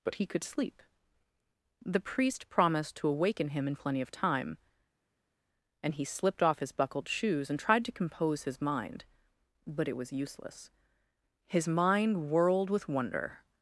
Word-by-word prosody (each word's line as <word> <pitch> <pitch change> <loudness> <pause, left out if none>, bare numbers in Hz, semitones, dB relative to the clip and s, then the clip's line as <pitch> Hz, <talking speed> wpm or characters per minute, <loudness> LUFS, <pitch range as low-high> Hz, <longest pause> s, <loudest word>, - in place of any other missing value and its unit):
But 475 +1 -3
he - - -1
could - - -3
sleep. - - -4 1.0
The 200 +1 +1
priest 260 +6 -1
promised 160 -5 +3
to 155 - -1
awaken 165 +2 +1
him 140 -1 -2
in 140 - -2
plenty 140 -2 -2
of 130 - -6
time, - - -1 1.2
and 150 +1 -2
he 140 -1 -3
slipped 190 +5 0
off 155 -3 +5
his 140 -2 -5
buckled 140 +1 -2
shoes 155 -11 0
and 145 0 -2
tried 225 +6 +5
to 245 - -4
compose 160 -6 -2
his 135 -1 -6
mind. 145 0 -3 0.6
But 155 0 -3
it 130 - -3
was 125 +2 -8
useless. 140 +1 -8 0.7
His 170 -1 +1
mind 180 0 +3
whirled 180 +4 +4
with 205 -3 -1
wonder. 135 -4 -3
160 Hz, 160 wpm, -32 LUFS, 145-190 Hz, 1.2 s, off